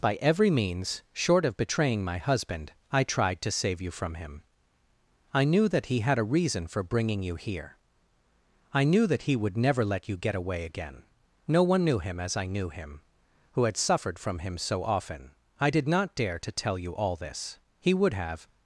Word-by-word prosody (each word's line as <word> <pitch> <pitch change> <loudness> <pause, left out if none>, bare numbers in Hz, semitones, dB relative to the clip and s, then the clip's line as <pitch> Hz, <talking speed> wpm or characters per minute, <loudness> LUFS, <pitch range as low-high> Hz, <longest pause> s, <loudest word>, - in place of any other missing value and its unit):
By 105 - +2
every 160 - +4
means, 95 - -1
short 175 +2 +4
of - - 0
betraying 125 -11 +1
my 90 -1 -4
husband, 90 - -2 0.2
I 135 -1 +4
tried 90 -8 0
to 110 - -1
save 95 -2 -1
you 90 - -6
from 85 -2 -6
him. 75 -3 -13 0.9
I 135 - +4
knew 200 +8 +5
that 175 -7 +1
he 125 -2 0
had 135 +5 +2
a 115 - +2
reason 125 - +1
for 95 +5 -4
bringing 110 +1 -1
you 90 -2 -5
here. - - -8 1.0
I 140 0 +4
knew 190 +11 +6
that - - 0
he 145 - +2
would 105 -5 -2
never 125 0 +3
let 100 +1 -3
you 100 - -3
get 105 +4 -2
away 90 -2 -4
again. 80 - -11 0.4
No 165 +4 +5
one 180 0 +4
knew 155 - +3
him 90 -3 -7
as 90 0 -3
I 95 - -3
knew 95 -1 -4
him, 75 -2 -14 0.5
who - - +2
had - - -1
suffered - - +2
from 90 - -5
him 90 +1 -7
so - - -2
often. 65 +1 -4 0.3
I 145 - +4
did 150 -2 +2
not 180 +2 +2
dare 100 -10 -2
to - - -8
tell 95 - -2
you 90 -1 -8
all 100 -3 -1
this. - - -8 0.2
He 180 - +3
would 190 0 +3
have 80 -3 -7
105 Hz, 205 wpm, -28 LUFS, 90-145 Hz, 1.0 s, knew